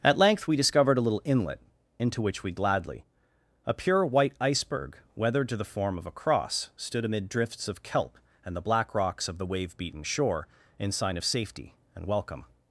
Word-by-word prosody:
At 145 +1 +7
length 200 0 +6
we 155 - +4
discovered 140 -1 +6
a - - +4
little 110 -4 +1
inlet, 125 - +1 0.4
into 120 -1 0
which 100 +3 -2
we 95 -5 -5
gladly. 95 -2 -1 0.6
A - - +2
pure 190 +1 +3
white 140 -4 +4
iceberg, 135 +1 0 0.2
weathered 120 +6 +1
to 120 - -3
the 110 - -4
form 100 -2 -3
of - - -12
a - - -8
cross, - - 0
stood 115 -1 -4
amid 105 -4 -2
drifts 115 0 -2
of - - -7
kelp - - -2 0.3
and 90 - -9
the 85 - -6
black 115 +1 +1
rocks 95 -3 0
of 95 -3 -8
the 95 - -5
wave 90 -1 -5
beaten 80 -4 -8
shore 75 - 0 0.3
in 100 0 -3
sign 95 -3 -1
of 85 - -6
safety 110 -6 -2 0.2
and - - -12
welcome. 105 0 -3
110 Hz, 200 wpm, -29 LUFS, 95-130 Hz, 0.6 s, At